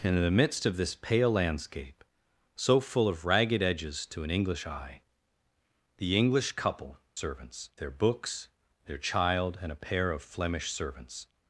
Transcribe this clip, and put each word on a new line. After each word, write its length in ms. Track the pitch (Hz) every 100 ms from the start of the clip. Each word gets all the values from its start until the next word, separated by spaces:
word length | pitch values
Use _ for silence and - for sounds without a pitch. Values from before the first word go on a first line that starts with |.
And 140 | 98 90
in 60 |
the 80 | 87
midst 340 | 95 151 -
of 120 | 117 90
this 180 | 87
pale 360 | - - 113 123
landscape, 720 | 104 85 76 - - 65 - _ _ _ _ _
so 240 | - - 131
full 280 | - 127 107
of 160 | 82
ragged 360 | 87 98 117 113
edges 440 | 92 80 80 73 -
to 160 | -
an 80 | 78
English 340 | 92 95 82
eye, 360 | 80 71 67 - _ _ _ _ _ _ _ _ _ _
the 200 | 92 95
English 360 | 123 135 123
couple, 440 | - - - 69 67 _
servants 560 | - 78 65 60 - - -
their 120 | 73
books, 580 | 69 107 120 - - - _ _ _ -
their 120 | 71
child, 600 | - 104 87 92 92 85
and 100 | 87
a 40 | 76
pair 360 | - 92 92
of 100 | 78
Flemish 500 | - - 87 82 -
servants. 560 | - 73 67 62 - - _